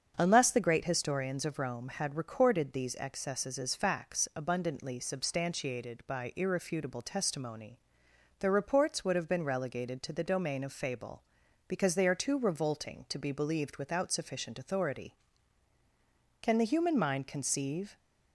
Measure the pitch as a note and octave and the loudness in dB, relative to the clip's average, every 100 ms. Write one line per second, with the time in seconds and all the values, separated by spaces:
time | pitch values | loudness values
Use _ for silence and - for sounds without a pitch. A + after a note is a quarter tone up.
0 | _ - F3 A3+ B3 A#3+ F3 D#3+ - E3 | _ 2 8 8 8 4 4 2 2 0
1 | - C#3 C3 C3+ D3+ C#3+ C3 A#2+ C3 - | 0 -2 -2 -2 -4 -4 -4 -4 -10 -4
2 | D3 D3 - - B3+ F3+ C#3 C3+ B2+ - | -4 -4 -6 4 4 6 0 -2 -4 -6
3 | C3+ - - B2+ C3+ C3 C3 - G3 D3+ | -8 -8 -8 -6 -6 -6 -6 0 0 -2
4 | - - - - D3 F3+ E3+ C#3+ C3+ B2 | -6 -4 -4 -4 -2 0 -2 -4 -8 -8
5 | - C3+ - E3+ E3+ D#3+ C#3+ B2 A#2+ A#2 | -8 -4 -4 -2 -2 -4 -4 -6 -8 -14
6 | - C3 B2 - F#3+ F3+ - D#3+ C#3+ A#2+ | -8 -6 -6 -2 0 0 -2 -4 -4 -8
7 | - G3 - C#3+ B2 A2 G#2+ A#2+ _ _ | -6 -2 -2 -4 -8 -10 -14 -18 _ _
8 | _ _ _ _ G3 G3+ G3 C#4 D4+ - | _ _ _ _ 4 4 6 4 4 2
9 | F#3+ F3+ D#3+ F3+ D3 C3 B2+ B2 B2 C3 | 2 0 2 0 2 -2 -2 -4 -6 -6
10 | - D3+ E3 F#3+ E3 C3+ C3+ - C#3 A#2+ | -6 -4 0 0 0 -2 -6 -4 -6 -4
11 | G#2+ - _ _ _ _ _ F#3 F#3+ E3+ | -8 -14 _ _ _ _ _ 2 4 6
12 | F#3 F3+ - C#4 A#3 D3+ D#3 D3 - - | 4 4 2 2 2 2 0 0 -6 -12
13 | B2 D3 C#3+ C#3 D3+ D#3+ C#3+ - C#3 E3+ | -10 -6 -4 -2 -2 0 -2 -6 -4 -2
14 | - - - C3 - A#2 - G3 E3 B2 | 0 -4 -4 -8 -8 -10 -4 -2 -2 -4
15 | F2+ _ _ _ _ _ _ _ _ _ | -12 _ _ _ _ _ _ _ _ _
16 | _ _ _ _ - A3+ A3 D#4+ E4+ D4 | _ _ _ _ 2 4 4 4 4 4
17 | D3+ C3+ C3+ D3 - - C3+ D#3 G3+ - | 2 0 -4 -4 -2 -2 -2 -4 -6 -14
18 | _ _ _ | _ _ _